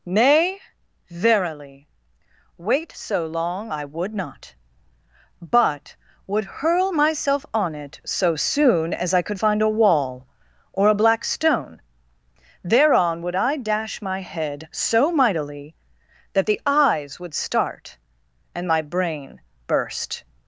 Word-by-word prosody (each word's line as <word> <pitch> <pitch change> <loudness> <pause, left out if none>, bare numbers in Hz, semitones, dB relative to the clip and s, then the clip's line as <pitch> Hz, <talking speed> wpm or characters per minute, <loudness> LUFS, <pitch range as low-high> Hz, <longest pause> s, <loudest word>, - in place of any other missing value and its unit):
Nay, 290 - +4 0.5
verily, 165 -8 0 0.7
wait 255 - -1
so 175 -6 -3
long 175 +7 -4
I 150 -1 -4
would 170 +9 -6
not: 190 -4 -8 0.8
but 170 -5 +1 0.3
would 210 +2 -1
hurl 340 - 0
myself 295 -3 +1
on 195 -8 0
it 145 0 -12
so 175 -4 0
soon 175 - +2
as 180 +1 -2
I 180 - +5
could 205 +2 -6
find 210 +1 +1
a 215 - +3
wall, 150 - +2 0.5
or 195 +2 +2
a 210 0 +4
black 225 0 +4
stone, 285 - 0 0.8
thereon 180 - +4
would 175 +1 -4
I 250 +10 +1
dash 220 -3 -3
my 190 -1 -4
head 160 -3 -6
so 245 +9 +2
mightily, 155 - 0 0.6
that 195 +1 +1
the 210 - +1
eyes 275 - +2
would 175 -4 -10
start, - - -3 0.6
and 175 0 -5
my 160 -1 +3
brain 155 -2 -4 0.3
burst. - - -2
190 Hz, 125 wpm, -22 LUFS, 160-230 Hz, 0.8 s, I